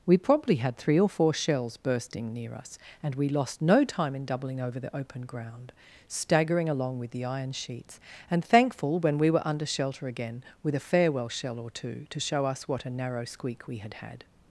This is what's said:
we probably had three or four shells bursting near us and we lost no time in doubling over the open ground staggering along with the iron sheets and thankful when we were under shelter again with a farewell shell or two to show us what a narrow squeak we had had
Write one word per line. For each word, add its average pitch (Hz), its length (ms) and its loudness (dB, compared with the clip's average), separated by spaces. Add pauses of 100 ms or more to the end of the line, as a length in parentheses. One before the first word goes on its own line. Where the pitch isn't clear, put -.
we 175 120 8
probably 262 380 4
had 123 220 -2
three 151 220 4
or 208 80 6
four 160 260 2
shells 127 440 -2
bursting 117 560 -4
near 113 220 -8
us - 220 -14 (260)
and 143 120 -4
we 143 140 0
lost 143 320 -2
no 208 240 6
time 147 300 -2
in 135 100 -8
doubling 131 340 -4
over 127 200 -4
the 123 160 -8
open 131 320 -8
ground 120 460 -12 (340)
staggering 165 600 4
along 131 300 -2
with 120 140 -8
the 123 120 -6
iron 131 280 -4
sheets - 480 -12 (300)
and 175 140 2
thankful 226 560 4
when 151 180 2
we 156 120 4
were 160 160 2
under 151 200 -2
shelter 135 420 -4
again 120 360 -8 (200)
with 151 100 0
a 143 60 -2
farewell 147 500 2
shell 120 300 -6
or 117 100 -10
two 120 400 -8
to 156 100 -8
show 139 260 0
us 131 220 -4
what 131 180 -4
a 143 40 -6
narrow 123 360 -4
squeak - 420 -8
we 123 100 -8
had 104 180 -12
had 117 300 -14 (240)